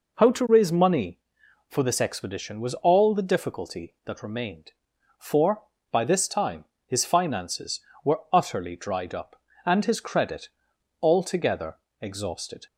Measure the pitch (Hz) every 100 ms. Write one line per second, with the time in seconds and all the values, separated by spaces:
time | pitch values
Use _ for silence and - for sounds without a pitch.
0 | _ - 233 240 240 226 185 170 185 165
1 | 90 - _ _ _ _ _ - 127 -
2 | 113 - 101 95 - 104 123 - 175 185
3 | 214 208 190 180 127 - 87 90 85 _
4 | - 104 107 113 117 82 - _ _ _
5 | _ _ - 147 170 208 _ _ _ 117
6 | 117 185 - - 165 80 - _ _ 123
7 | - 175 180 104 90 - - - _ -
8 | 139 156 - 180 - 101 87 87 - 92
9 | 90 90 87 _ _ _ - 190 202 220
10 | - 170 117 76 - _ _ _ _ _
11 | 160 185 185 185 135 95 80 - _ _
12 | 107 95 101 85 - - -